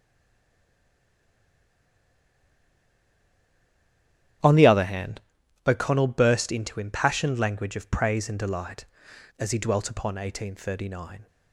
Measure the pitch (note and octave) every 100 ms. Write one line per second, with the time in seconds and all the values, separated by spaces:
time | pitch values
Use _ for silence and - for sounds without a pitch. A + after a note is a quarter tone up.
0 | _ _ _ _ _ _ _ _ _ _
1 | _ _ _ _ _ _ _ _ _ _
2 | _ _ _ _ _ _ _ _ _ _
3 | _ _ _ _ _ _ _ _ _ _
4 | _ _ _ _ D3+ D#3 C#3 G2+ F#2 F#2+
5 | F#2+ G#2+ _ _ _ _ - B2 - C#3
6 | C3+ A#2+ A#2+ A#2 - A#2 G#2+ - G#2+ -
7 | C#3+ - D3+ A#2+ A2 G2+ G2+ G#2 - -
8 | A2+ A2 G#2 G#2 G#2 F2+ F2 - - _
9 | - - - _ G#2+ A#2 A2+ G#2 - A2
10 | A2 G2 G2 - G#2 F#2 - F#2+ G2 F2+
11 | F2 G2+ G#2+ _ _